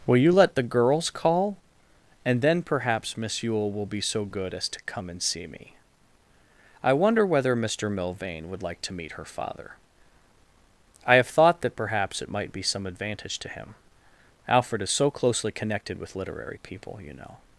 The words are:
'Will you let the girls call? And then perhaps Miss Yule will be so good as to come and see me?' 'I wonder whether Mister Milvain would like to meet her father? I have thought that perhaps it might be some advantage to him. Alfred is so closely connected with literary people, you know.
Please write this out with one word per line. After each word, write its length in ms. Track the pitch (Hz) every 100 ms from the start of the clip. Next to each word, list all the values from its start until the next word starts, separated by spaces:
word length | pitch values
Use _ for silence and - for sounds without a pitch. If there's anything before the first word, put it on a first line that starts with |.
| -
'Will 100 | 123
you 140 | 147
let 240 | 185 185
the 80 | -
girls 480 | 120 120 120 156 170
call? 480 | - 165 175 202 196 _ _ _ _ _ _
And 160 | 127 123
then 220 | 143 170
perhaps 560 | 170 143 123 113 - -
Miss 240 | 110 -
Yule 300 | 113 110 104
will 140 | 101 101
be 140 | 104
so 240 | - 110
good 300 | 101 98 92
as 140 | 87 -
to 80 | - -
come 240 | - 90
and 120 | 87
see 240 | - 87 82
me?' 280 | - - _ _ _ _ _ _ _ _ _ _ -
'I 120 | 123
wonder 320 | 139 202 226 202
whether 280 | 147 131
Mister 360 | 123 110 - 107
Milvain 580 | 101 90 90 92 80 82
would 140 | 92
like 180 | 87 87
to 120 | -
meet 180 | 92 78
her 140 | - 76
father? 500 | - - - - - _ _ - _ _ _ _ _ _ _ _ -
I 120 | - 127
have 120 | 123
thought 320 | - 135 -
that 160 | 123 -
perhaps 460 | 107 107 98 -
it 100 | -
might 200 | 104 90
be 100 | 95
some 240 | 92 98 95
advantage 520 | 90 104 104 - -
to 100 | -
him. 240 | - 55 110 _ _ _ _ _ _ -
Alfred 320 | 123 120 110
is 100 | 101
so 200 | - 143
closely 420 | - 123 113 110
connected 460 | - 110 104 - 92
with 180 | 87 95
literary 440 | 90 - - -
people, 360 | - 95 - -
you 100 | 76
know. 280 | 67 - 60 _